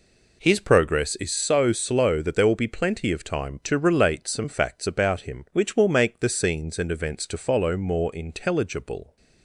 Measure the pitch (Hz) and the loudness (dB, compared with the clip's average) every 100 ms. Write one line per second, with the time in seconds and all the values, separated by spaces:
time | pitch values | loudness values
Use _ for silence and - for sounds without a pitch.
0 | _ _ _ _ 160 202 - 101 78 76 | _ _ _ _ 2 2 6 6 6 0
1 | 71 - 92 - - 143 127 117 - 127 | -2 -6 -6 -6 0 2 2 0 -2 0
2 | 120 80 78 90 107 113 117 - 180 214 | 2 2 0 2 2 2 -2 -2 -2 -2
3 | 107 80 - 76 69 69 - 147 170 165 | -2 -2 -4 -6 -6 -8 -2 2 2 4
4 | 92 80 - - 110 - 65 _ - 87 | 2 2 -6 -6 -6 -2 -4 _ -4 0
5 | 98 90 - 64 71 165 214 - 208 139 | 0 0 -6 -14 -4 -2 0 2 4 4
6 | 120 _ 120 - 95 80 80 - 85 80 | 2 _ -4 0 -2 -2 -6 -4 -4 -4
7 | 80 73 - - - 127 85 92 95 85 | -4 -6 -10 -8 -2 0 0 -2 -2 0
8 | 85 - 80 - - 170 123 - - 52 | -2 -4 -10 -8 -4 -2 -2 -6 -8 -12
9 | 50 _ _ _ | -12 _ _ _